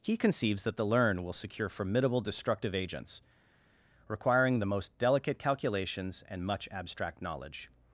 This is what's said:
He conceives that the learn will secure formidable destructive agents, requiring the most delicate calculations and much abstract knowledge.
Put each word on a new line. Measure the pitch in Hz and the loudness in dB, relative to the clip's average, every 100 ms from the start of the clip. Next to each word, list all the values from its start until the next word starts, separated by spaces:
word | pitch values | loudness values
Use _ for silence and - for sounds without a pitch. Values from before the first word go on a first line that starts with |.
He | - 226 | -2 2
conceives | 220 - 113 101 | 2 4 2 0
that | 113 107 | -2 -2
the | |
learn | 104 120 117 90 | 2 4 4 2
will | 87 | -2
secure | - 101 - 101 | -6 -6 -4 -4
formidable | - 98 113 131 123 | -2 0 2 4 2
destructive | 104 - - 107 110 | -2 -4 -2 0 0
agents, | 95 92 73 57 - _ _ _ _ _ _ _ _ - | -2 -2 -6 -8 -10 _ _ _ _ _ _ _ _ -10
requiring | 110 131 127 127 127 | -2 4 4 4 4
the | |
most | 98 101 - _ | 2 0 -4 _
delicate | 120 139 151 135 | 4 4 0 -2
calculations | 143 139 131 101 95 - 95 92 - | -2 0 0 -2 -2 -4 -4 -6 -8
and | 95 | -6
much | 92 98 - | -2 -4 -4
abstract | 95 87 - 90 - | -8 -8 -4 -6 -4
knowledge. | 90 73 65 - - _ _ | -8 -6 -10 -14 -16 _ _